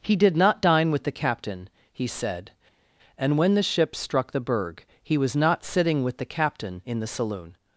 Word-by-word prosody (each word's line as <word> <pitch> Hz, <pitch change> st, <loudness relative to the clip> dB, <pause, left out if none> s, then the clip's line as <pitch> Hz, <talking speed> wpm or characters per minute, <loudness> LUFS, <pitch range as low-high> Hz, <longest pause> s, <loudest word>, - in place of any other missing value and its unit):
He 215 Hz, -, +2 dB
did 195 Hz, -3 st, +5 dB
not 190 Hz, +5 st, +4 dB
dine 160 Hz, -2 st, +5 dB
with 145 Hz, -, -1 dB
the 145 Hz, -, -2 dB
captain, 105 Hz, -8 st, -4 dB, 0.2 s
he 125 Hz, -, -5 dB
said, -, -, -6 dB, 0.7 s
and 145 Hz, +3 st, +1 dB
when 180 Hz, +5 st, +4 dB
the 205 Hz, -, +3 dB
ship 165 Hz, -4 st, +1 dB
struck 130 Hz, -2 st, -2 dB
the 140 Hz, -, -2 dB
berg, 110 Hz, -10 st, -4 dB, 0.2 s
he 155 Hz, -, 0 dB
was 135 Hz, 0 st, -1 dB
not 160 Hz, +3 st, +2 dB
sitting 165 Hz, -6 st, +1 dB
with 125 Hz, 0 st, -4 dB
the 130 Hz, -, -6 dB
captain 110 Hz, -, -3 dB
in 120 Hz, -2 st, -5 dB
the 110 Hz, -, -5 dB
saloon. 105 Hz, -7 st, -6 dB
140 Hz, 200 wpm, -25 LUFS, 115-165 Hz, 0.7 s, did